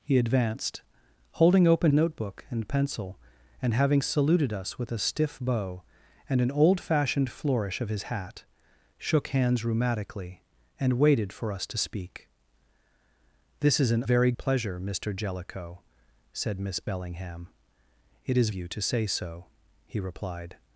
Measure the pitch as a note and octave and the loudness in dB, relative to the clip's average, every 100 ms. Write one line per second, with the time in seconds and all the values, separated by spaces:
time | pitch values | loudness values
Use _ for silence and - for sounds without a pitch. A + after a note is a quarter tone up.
0 | - C3 A#2 B2+ A#2 G#2 - - _ _ | 2 2 4 2 0 -2 -8 -10 _ _
1 | _ _ _ - E3+ F#3+ E3+ E3 E3 C#3+ | _ _ _ 4 6 8 6 6 6 4
2 | D#3+ - G#2 - - A#2 A2 C#3 C#3 - | 2 -2 -8 -8 -6 -6 -2 0 0 -2
3 | F#2+ - - _ _ - B2 A2+ C3+ C#3+ | -8 -10 -20 _ _ -4 0 2 4 2
4 | - - C#3+ E3+ C3 G#2 F#2+ - A#2+ A2+ | 2 0 2 2 2 -4 -8 -8 -6 -4
5 | - - D3+ - B2 A#2 F#2+ F2+ _ _ | -4 -2 -4 -2 -2 -2 -2 -8 _ _
6 | _ _ - C3 B2 C#3+ D#3+ F#3 - D#3 | _ _ -2 0 2 6 4 4 0 0
7 | C#3 - C3 - C#3+ B2+ G2+ - G#2 G#2 | 2 0 0 -2 -2 0 -2 -4 -4 -4
8 | - A2 F#2 - _ _ _ _ _ _ | -4 -6 -6 -14 _ _ _ _ _ _
9 | - D3+ - C3+ B2 B2 A#2 A2+ B2 A2+ | 0 0 2 0 2 2 0 0 0 -2
10 | G2+ G2+ F2+ F#2 _ _ _ _ C3 B2 | -4 -8 -10 -12 _ _ _ _ 0 4
11 | D3+ C3 G2 - A2+ G2 - - - G#2 | 4 4 0 -4 -6 -4 -6 -6 -6 -6
12 | F2+ - _ _ _ _ _ _ _ _ | -8 -14 _ _ _ _ _ _ _ _
13 | _ _ _ _ _ _ D3 - B2 A#2 | _ _ _ _ _ _ 2 2 2 2
14 | A#2+ B2 B2 B2 - C3 G#2+ F2+ F#2+ F#2+ | 2 4 2 0 -2 -2 -2 -6 -6 -6
15 | G#2+ F#2+ G#2 F#2 E2+ F#2+ E2+ F2 _ _ | -6 -4 -4 -6 -8 -10 -12 -14 _ _
16 | _ _ _ - A#2 G2 G2 - - F#2 | _ _ _ -6 -4 -2 -4 -4 -4 -4
17 | F2+ F2 F#2 E2+ F2 _ _ _ _ _ | -6 -8 -8 -10 -14 _ _ _ _ _
18 | _ _ - B2 A2 G2 F2 - - A#2+ | _ _ 0 2 2 -2 -6 -6 -4 -2
19 | G#2+ - F2 E2+ - _ _ _ _ G#2+ | -2 -4 -6 -10 -16 _ _ _ _ -6
20 | F#2 - G2 F2 F2 - _ | -6 -6 -8 -8 -12 -16 _